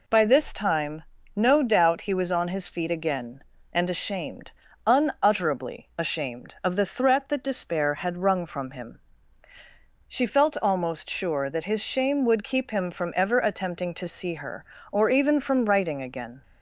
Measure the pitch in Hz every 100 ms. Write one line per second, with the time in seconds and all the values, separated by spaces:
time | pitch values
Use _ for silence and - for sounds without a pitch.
0 | _ 220 214 277 - - 208 156 151 156
1 | - - - - 233 294 247 202 170 165
2 | - 185 175 175 175 190 - - 165 165
3 | 156 139 120 135 - - - 175 180 175
4 | - 190 143 - - - _ - - 262
5 | 302 - 202 202 170 135 117 - - -
6 | 160 - 135 120 - - 185 180 196 -
7 | 262 262 269 285 269 262 - 160 147 147
8 | 185 175 190 185 170 151 131 135 117 -
9 | _ - _ _ _ - - - _ _
10 | _ - 247 277 302 - 214 190 170 160
11 | - - 185 147 139 160 175 214 - 262
12 | 262 285 240 226 - 262 262 208 180 -
13 | 175 - 196 247 214 - 185 175 180 170
14 | 175 - 180 156 135 - - - - 208
15 | 214 262 277 294 - 262 214 202 175 139
16 | 131 131 117 131 _ _